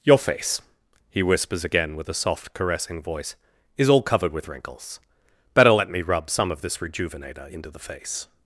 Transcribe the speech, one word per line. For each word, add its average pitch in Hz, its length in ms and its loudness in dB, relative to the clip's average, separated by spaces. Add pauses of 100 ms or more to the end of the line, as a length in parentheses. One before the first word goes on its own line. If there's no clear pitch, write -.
"Your 143 140 10
face," - 440 -4 (480)
he 98 120 -2
whispers 90 420 0
again, 82 320 0
with 78 140 -10
a 92 40 -6
soft, - 400 -4
caressing 85 480 -4
voice, 78 340 -8 (420)
"is 135 120 4
all 139 120 8
covered 92 320 0
with 78 140 -8
wrinkles; 67 520 -16 (540)
better 123 180 8
let 101 180 4
me 90 120 -4
rub 82 280 -2
some 90 220 0
of 78 100 -6
this - 160 -6
Rejuvenator 73 760 -10
into 85 180 -12
the 73 100 -16
face." - 480 -12 (180)